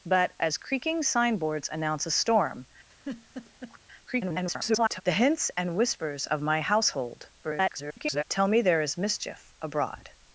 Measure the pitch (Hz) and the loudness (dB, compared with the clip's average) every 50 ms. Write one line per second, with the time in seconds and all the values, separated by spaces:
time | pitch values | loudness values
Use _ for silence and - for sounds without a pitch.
0 | _ 170 185 185 180 - - - - 160 156 - - - 269 254 - 320 330 330 | _ 4 4 4 4 2 0 -2 0 0 0 -2 -4 -4 -4 -2 0 -2 -2 0
1 | 302 - - 240 240 240 226 180 156 156 156 151 - - - 160 156 156 156 151 | 0 2 2 2 2 2 2 2 0 0 -2 -2 -4 -4 -4 -2 -2 -2 0 -2
2 | - 165 - - - - 226 214 160 131 - 127 127 _ - - - - - - | -2 -2 0 0 2 4 4 4 4 2 -2 -8 -12 _ -20 -20 -20 -20 -20 -12
3 | - 285 233 - - - - 254 - - - _ 254 233 - - _ - - - | -10 -10 -10 -10 -12 -16 -16 -16 -16 -16 -18 _ -18 -18 -18 -20 _ -20 -20 -20
4 | _ - - 247 196 185 160 175 180 175 - - - - 226 202 226 220 - - | _ -4 -4 -2 -2 -2 -2 -2 -2 -4 -4 -4 0 0 2 2 2 0 0 0
5 | - 185 160 185 240 277 320 - - - - 180 180 180 170 180 240 240 - - | 0 0 2 4 4 4 2 0 -2 -4 -4 -2 -2 -2 0 0 0 0 0 -4
6 | 165 151 143 139 - - 151 147 147 151 156 160 156 - 208 220 220 - - 147 | -4 -6 -4 -6 -4 -2 -2 -2 0 0 0 0 2 2 2 2 2 2 0 -2
7 | 123 120 - - - - - - - 156 151 151 190 190 - - 143 147 - - | -4 -4 -8 -12 -18 -20 -20 -10 -6 -6 -2 0 0 -2 -2 -6 -10 -10 -10 -6
8 | - 147 147 147 147 _ - 190 196 196 214 233 220 190 170 160 151 143 - 175 | -6 -4 -2 -2 -4 _ 0 0 2 4 4 4 4 4 4 4 2 -2 -2 -2
9 | 185 214 - - - - - - - - - _ - 151 147 151 135 - - - | -2 -2 -2 -4 -6 -10 -10 -12 -18 -20 -14 _ -10 -4 -2 -2 -2 -2 -4 -12
10 | - - - _ - - | -16 -20 -20 _ -20 -20